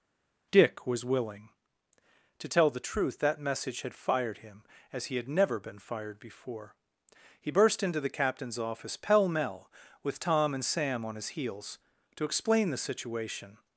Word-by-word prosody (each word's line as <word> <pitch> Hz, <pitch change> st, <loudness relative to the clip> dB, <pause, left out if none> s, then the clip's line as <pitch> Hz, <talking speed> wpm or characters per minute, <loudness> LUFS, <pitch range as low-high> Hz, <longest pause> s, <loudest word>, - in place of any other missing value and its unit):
Dick -, -, +7 dB
was 125 Hz, -1 st, -1 dB
willing. 110 Hz, -5 st, -2 dB, 0.9 s
To -, -, -8 dB
tell 165 Hz, -3 st, +6 dB
the 125 Hz, -, -7 dB
truth, -, -, -2 dB
that 150 Hz, +1 st, +2 dB
message 135 Hz, -3 st, -3 dB
had 130 Hz, -, -7 dB
fired 120 Hz, -5 st, -1 dB
him 105 Hz, -1 st, -19 dB, 0.3 s
as 125 Hz, -2 st, -4 dB
he 130 Hz, -, -5 dB
had 120 Hz, 0 st, -3 dB
never 180 Hz, -, +2 dB
been 100 Hz, +1 st, -13 dB
fired 105 Hz, 0 st, -9 dB
before. 110 Hz, -1 st, -12 dB, 0.7 s
He 150 Hz, -, -5 dB
burst 210 Hz, +2 st, +6 dB
into 175 Hz, -5 st, 0 dB
the 140 Hz, -2 st, -2 dB
captain's 130 Hz, -3 st, -2 dB
office 115 Hz, -1 st, -5 dB
pell 210 Hz, -2 st, +5 dB
mell, 155 Hz, -7 st, -3 dB, 0.3 s
with 140 Hz, -, -4 dB
Tom 155 Hz, -4 st, +2 dB
and 130 Hz, -1 st, -4 dB
Sam 135 Hz, -8 st, 0 dB
on 110 Hz, 0 st, -7 dB
his 110 Hz, -, -5 dB
heels, 115 Hz, -9 st, -7 dB, 0.4 s
to -, -, -4 dB
explain 220 Hz, +6 st, +3 dB
the 130 Hz, -, -3 dB
situation. 110 Hz, -3 st, -5 dB
130 Hz, 165 wpm, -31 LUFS, 110-150 Hz, 0.9 s, Dick